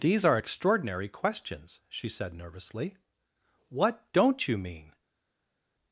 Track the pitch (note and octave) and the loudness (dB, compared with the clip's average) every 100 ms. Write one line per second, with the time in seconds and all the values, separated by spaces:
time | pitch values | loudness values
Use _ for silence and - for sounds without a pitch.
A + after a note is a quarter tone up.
0 | D3+ G#3 F3+ A#2 - - F#3 A3 B2 F#2 | 2 4 4 4 0 -2 2 2 0 -4
1 | G2+ - G#3 - - D#2 D#2+ - _ - | -6 -2 -4 -4 -10 -12 -14 -20 _ -10
2 | A2 - F#2+ E2+ F2 F2 - G#2+ E3+ _ | -6 -6 -6 -8 -12 -12 -10 -8 -8 _
3 | _ _ _ _ _ _ _ B2+ G#3+ A#3 | _ _ _ _ _ _ _ 0 0 0
4 | _ E3+ B3 C4+ - G#2+ F#2 E2 D#2 _ | _ 4 4 4 0 0 -2 -10 -18 _
5 | _ _ _ _ _ _ _ _ _ | _ _ _ _ _ _ _ _ _